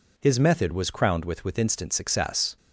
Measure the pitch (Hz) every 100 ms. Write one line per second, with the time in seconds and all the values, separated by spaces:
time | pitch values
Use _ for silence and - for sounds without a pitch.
0 | _ _ 143 123 147 170 90 85 92 -
1 | 110 85 80 82 95 101 113 - 87 -
2 | - 107 - - - - _